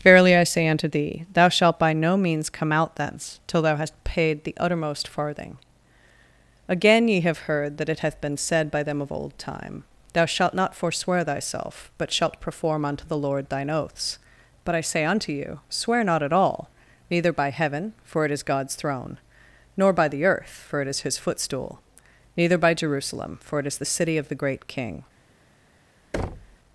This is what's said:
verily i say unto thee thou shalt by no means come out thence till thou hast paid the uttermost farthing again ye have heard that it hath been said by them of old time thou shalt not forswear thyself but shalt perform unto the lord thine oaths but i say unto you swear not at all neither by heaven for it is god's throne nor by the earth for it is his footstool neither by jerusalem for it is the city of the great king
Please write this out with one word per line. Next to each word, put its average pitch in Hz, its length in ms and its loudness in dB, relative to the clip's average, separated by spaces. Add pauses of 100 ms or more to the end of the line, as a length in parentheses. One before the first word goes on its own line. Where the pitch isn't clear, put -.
verily 185 320 10
i 175 100 6
say 165 220 0
unto 156 200 0
thee 151 460 -4
thou 175 160 8
shalt 175 280 4
by 160 160 2
no 160 240 2
means 160 320 0
come 156 220 -2
out 156 240 0
thence - 420 -8 (100)
till 170 140 2
thou 156 140 2
hast 156 280 -6
paid 160 420 0
the - 140 -8
uttermost 165 480 -2
farthing - 480 -8 (1120)
again 208 400 4
ye 196 140 4
have 165 180 0
heard 147 380 -4
that 156 120 -4
it 160 100 -2
hath 156 200 -4
been 143 180 -4
said 156 340 0
by 151 100 -2
them 147 200 -4
of 143 100 -8
old 143 260 -8
time - 460 -12 (300)
thou 135 120 4
shalt - 280 0
not - 220 0
forswear 180 480 -2
thyself - 760 -8
but 175 140 -4
shalt - 300 -2
perform 156 420 -4
unto 143 240 -6
the 151 100 -4
lord 139 320 -2
thine 139 200 -4
oaths - 480 -6 (480)
but 175 80 -2
i 165 80 0
say 156 240 -2
unto 190 260 -2
you 143 280 -8 (100)
swear 233 340 0
not 165 200 2
at 143 100 0
all 180 380 2 (400)
neither 170 200 2
by 139 200 -2
heaven 156 420 -4 (100)
for 156 220 -2
it 143 60 0
is 147 100 -4
god's 135 320 -4
throne - 460 -6 (580)
nor 190 160 4
by 165 140 4
the 143 180 -2
earth - 420 0
for 147 140 -4
it 135 60 -4
is 139 140 -6
his - 180 -4
footstool - 600 -6 (560)
neither 175 220 4
by 170 160 4
jerusalem 143 680 -4
for - 160 -4
it 139 80 -4
is 139 100 -6
the - 80 -6
city 165 320 0
of 143 120 -4
the 151 60 -6
great 135 320 -6
king 110 360 -8 (1700)